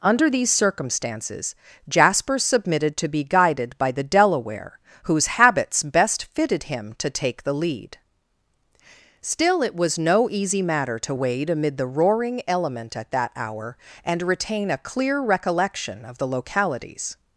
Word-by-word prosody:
Under 240 - +4
these 250 -3 +2
circumstances, 120 - -1 0.3
Jasper 270 +8 +4
submitted 160 - +1
to 165 - -1
be 150 -1 -3
guided 145 -6 +2
by 135 -1 0
the 140 +2 -5
Delaware, 135 - +2 0.2
whose 155 -3 +3
habits 240 -7 +5
best 170 +8 +2
fitted 310 - -2
him 110 -3 -8
to 150 - -4
take 130 -3 -4
the 140 - -2
lead. 165 +4 -5 1.2
Still 345 +1 +1
it 225 -7 -2
was 170 -1 0
no 190 +9 +3
easy 200 -1 -1
matter 145 -9 -2
to 125 +5 -5
wade 135 +3 -2
amid 150 -4 -1
the 130 -2 -3
roaring 220 - +1
element 130 -11 -3
at 110 - -10
that 120 - -2
hour, 110 +1 -9 0.3
and 170 0 -2
retain 200 +3 -2
a 135 - -1
clear 265 - -2
recollection 190 -4 -1
of 125 0 -16
the 135 - -3
localities. 130 +11 -4
165 Hz, 150 wpm, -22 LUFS, 130-205 Hz, 1.2 s, habits